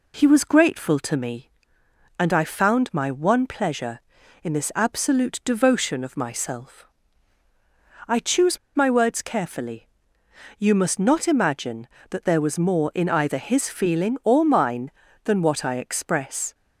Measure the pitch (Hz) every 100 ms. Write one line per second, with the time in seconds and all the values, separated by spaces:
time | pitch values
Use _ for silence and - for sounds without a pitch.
0 | _ - 294 294 - 302 330 - - 147
1 | - 143 120 120 - _ _ _ _ _
2 | _ - 175 175 160 - 196 240 247 160
3 | 135 131 165 247 254 - 185 139 120 117
4 | _ _ _ _ 175 151 - - 233 -
5 | - 262 254 - - 226 262 254 - 135
6 | 131 - 120 - - 123 135 - _ _
7 | _ _ _ _ _ _ _ _ _ -
8 | - 233 - - 359 - _ - 269 240
9 | 226 - - 226 175 - 120 113 _ _
10 | _ _ _ - - - 208 202 180 -
11 | 196 311 - 277 175 135 123 113 117 -
12 | - 185 - 165 151 160 175 175 151 -
13 | 180 160 147 135 - 262 - - 185 165
14 | 190 262 214 269 320 233 131 120 131 _
15 | _ _ - 202 160 143 135 127 - -
16 | - 160 131 - - _ _ _